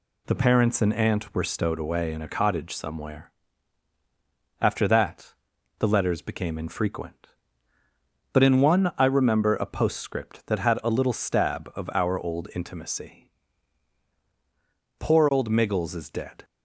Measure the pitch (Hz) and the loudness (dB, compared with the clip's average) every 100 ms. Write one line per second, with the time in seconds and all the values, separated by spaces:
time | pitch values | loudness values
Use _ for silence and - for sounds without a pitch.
0 | _ _ - 95 123 123 120 - 104 110 | _ _ -4 2 4 6 4 4 0 2
1 | 110 107 - - 87 - 85 80 78 85 | 2 0 -2 -4 -4 -2 -2 -2 -2 -2
2 | 82 80 78 - 104 87 82 - 82 80 | -2 -4 -8 -2 0 -2 -6 -10 -8 -8
3 | 76 76 80 _ _ _ _ _ _ _ | -10 -12 -16 _ _ _ _ _ _ _
4 | _ _ _ _ _ _ 110 - 101 113 | _ _ _ _ _ _ 0 2 2 2
5 | 98 - - _ _ _ _ _ 107 104 | 2 -6 -20 _ _ _ _ _ 0 2
6 | 92 85 - - 87 80 80 - 107 - | 2 -2 -6 -6 -6 -4 -8 -4 -4 -4
7 | - _ _ _ _ _ _ _ _ _ | -12 _ _ _ _ _ _ _ _ _
8 | _ _ _ 131 135 131 139 185 190 - | _ _ _ 4 6 6 4 4 0 2
9 | 135 135 127 110 107 107 104 - 113 - | 2 4 2 2 2 0 -4 -2 -2 -2
10 | - - - - - 107 107 113 117 113 | -10 -10 -10 -20 -6 0 0 0 0 0
11 | 127 117 - 110 80 73 82 - 90 95 | 0 -2 -2 0 0 -2 -10 -10 -4 -2
12 | 90 90 87 82 82 - 87 85 73 - | 0 -2 -4 -6 -6 -8 -8 -10 -10 -12
13 | - - _ _ _ _ _ _ _ _ | -12 -18 _ _ _ _ _ _ _ _
14 | _ _ _ _ _ _ _ _ _ _ | _ _ _ _ _ _ _ _ _ _
15 | - 160 147 135 113 113 110 98 82 85 | 2 4 4 2 0 0 2 0 -2 -6
16 | 80 - 73 - - _ | -8 -10 -10 -16 -20 _